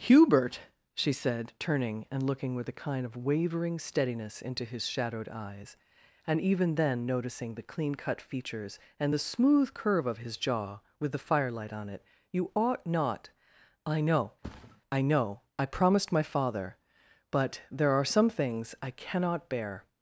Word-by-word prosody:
"Hubert," 240 - +9 0.3
she 145 - +2
said, 120 -4 -2
turning 120 -9 -1
and 135 0 -3
looking 135 -1 -2
with 120 -1 -5
a - - -9
kind 135 -4 -2
of 120 -1 -10
wavering 165 +6 0
steadiness 115 -8 -2
into 125 0 -5
his 120 -1 -4
shadowed 115 -3 -3
eyes, 100 -3 -11 0.5
and 160 0 +1
even 185 -3 +3
then 140 -7 +1
noticing 125 -2 -3
the 115 - -10
clean 145 - -3
cut 140 - -4
features 110 -6 -7 0.2
and 145 0 +1
the 150 - +3
smooth 265 - +4
curve 195 - +1
of 115 -1 -2
his 115 -2 -7
jaw 105 -5 -2 0.2
with 150 -2 -2
the 145 - -2
firelight 125 -8 -1
on 105 -1 -8
it, 100 - -11 0.3
"you 180 -1 -1
ought 235 0 +1
not" 155 -9 -1 0.6
"I 155 0 0
know, 155 -1 +2 0.6
I 135 0 +2
know; 135 -8 +2
I 140 - +1
promised 190 +7 +4
my 155 -3 +4
father; 125 - -2 0.6
but 135 -2 0
there 140 +1 +3
are 135 +1 +4
some 215 +11 +6
things 120 - -3
I 130 - -5
cannot 170 +4 -2
bear. 105 -7 -5
135 Hz, 165 wpm, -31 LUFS, 115-160 Hz, 0.6 s, Hubert